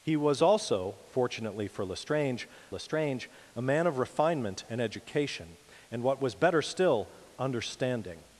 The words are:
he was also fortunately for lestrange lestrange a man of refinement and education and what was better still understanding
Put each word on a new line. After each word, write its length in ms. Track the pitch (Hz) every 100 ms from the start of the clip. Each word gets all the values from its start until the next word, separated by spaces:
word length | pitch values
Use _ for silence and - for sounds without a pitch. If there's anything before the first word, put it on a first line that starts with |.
he 160 | - 156
was 240 | 147 143
also 560 | 165 214 - 104 92 - -
fortunately 580 | 131 123 - 110 101 101
for 180 | -
lestrange 640 | 95 90 - 151 143 117 - - -
lestrange 600 | 92 - 156 151 127 - - -
a 60 | 117
man 240 | 127 147
of 140 | 175 127
refinement 680 | 123 - 156 165 107 95 -
and 120 | 113
education 760 | 113 101 - 151 143 - 85 82 - - -
and 100 | 120
what 200 | 123 131
was 120 | 135
better 280 | - 165 165
still 460 | - - 185 120 92 - - -
understanding 880 | 131 120 - - 127 123 92 82 -